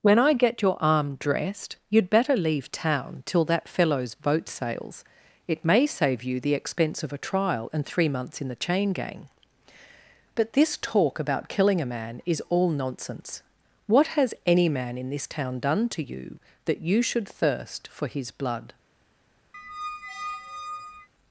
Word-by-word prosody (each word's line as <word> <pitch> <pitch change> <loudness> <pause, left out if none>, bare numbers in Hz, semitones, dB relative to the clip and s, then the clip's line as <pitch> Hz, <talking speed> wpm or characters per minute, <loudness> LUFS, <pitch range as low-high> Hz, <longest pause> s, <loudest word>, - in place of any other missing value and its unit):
When 205 0 +7
I 285 +6 +7
get 240 -4 +2
your 190 -1 +3
arm 155 -3 +3
dressed, 170 +9 -3 0.2
you'd 215 -4 +5
better 240 +7 +5
leave 155 - -1
town 145 -5 -2
till 170 -3 +3
that 165 +1 0
fellow's 140 -10 +1
boat 150 +3 0
sails; 120 -2 -6 0.4
it 160 -1 -3
may 220 - +6
save 140 - 0
you 125 0 -2
the 145 +3 +1
expense 160 +3 -1
of 145 - -5
a 145 - -6
trial 190 - -1
and 150 -2 -2
three 165 -1 +2
months 125 -1 -5
in 140 - -4
the 125 - -6
chain 190 +7 0
gang. - - -8 1.0
But 225 -1 0
this 295 +2 +4
talk 170 - +2
about 145 -3 -2
killing 195 -2 +4
a 155 - -2
man 120 -1 -7
is 170 -4 0
all 175 0 +3
nonsense. 130 -4 -6 0.4
What 280 +9 +5
has 265 -5 +3
any 175 0 +6
man 125 -4 -3
in 130 +1 -6
this 145 -1 -4
town 130 -4 -4
done 155 - +1
to 165 - -4
you, 65 - -9 0.2
that - - -1
you 190 +8 +3
should 235 -3 -1
thirst - - -2
for - - -4
his 135 -4 -6
blood?" 120 -5 -5
160 Hz, 165 wpm, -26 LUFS, 135-195 Hz, 1.0 s, When